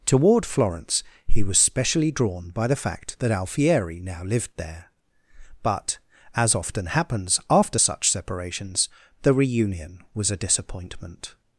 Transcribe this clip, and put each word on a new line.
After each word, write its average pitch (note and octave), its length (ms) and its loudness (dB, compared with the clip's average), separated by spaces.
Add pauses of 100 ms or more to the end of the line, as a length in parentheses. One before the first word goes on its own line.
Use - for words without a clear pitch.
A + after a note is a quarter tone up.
Toward F#3+ 400 4
Florence - 580 -2 (240)
he A2 160 10
was G2 140 4
specially - 540 2
drawn F2+ 380 -2
by A2 180 -2
the C3+ 80 2
fact - 440 -8
that B2 120 0
Alfieri G2+ 680 0
now F2+ 240 -10
lived A2 340 -4
there; E2 340 -12 (720)
but, - 360 -4 (360)
as A#2 200 2
often F#2+ 320 -6
happens G#2+ 520 -2 (100)
after E3 300 4
such - 320 0
separations, F#2 760 -6 (340)
the C3+ 120 4
reunion G2+ 680 0 (100)
was G#2 180 -2
a G2 40 -4
disappointment. - 1000 -8 (220)